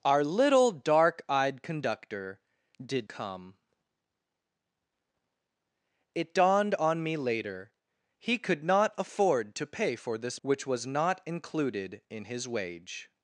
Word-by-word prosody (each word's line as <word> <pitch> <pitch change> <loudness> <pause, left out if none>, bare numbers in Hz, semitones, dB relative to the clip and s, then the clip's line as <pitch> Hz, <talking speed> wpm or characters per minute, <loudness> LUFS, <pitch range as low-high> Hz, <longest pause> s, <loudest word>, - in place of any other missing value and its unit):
Our 140 +1 +5
little 255 - +6
dark 160 - +4
eyed 135 -2 +1
conductor 110 - -6 0.4
did 125 -3 -4
come. 95 -3 -11 2.6
It 165 -1 -4
dawned 195 +2 +5
on 160 0 +1
me 160 0 -2
later 110 -8 -4 0.5
he 235 +3 0
could 180 -7 -1
not 195 +5 +4
afford 190 - 0
to 150 - -4
pay 120 - -2
for 110 0 -6
this 125 +1 -7
which 140 +1 -1
was 125 -2 -2
not 165 +8 0
included 135 - -5
in 110 -2 -11
his 120 +2 -6
wage. 90 -7 -7
140 Hz, 120 wpm, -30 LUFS, 110-170 Hz, 2.6 s, little